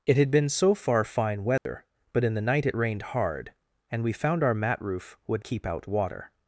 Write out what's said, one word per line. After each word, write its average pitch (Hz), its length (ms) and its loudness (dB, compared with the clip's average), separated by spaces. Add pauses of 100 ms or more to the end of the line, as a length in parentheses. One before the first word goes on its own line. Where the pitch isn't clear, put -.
It 131 120 4
had 139 140 4
been 143 180 4
so 185 240 4
far 120 300 2
fine 107 400 -2
weather, 120 420 -2 (280)
but 120 100 4
in 113 100 0
the 107 80 -2
night 135 240 0
it 139 100 0
rained 113 280 -2
hard, 85 480 -4 (400)
and 117 120 -4
we 117 100 0
found 160 300 0
our 123 120 4
mat 107 260 -2
roof 95 360 -6 (100)
would 107 160 -2
keep - 240 -6
out 85 220 -6
water. 98 420 -4 (180)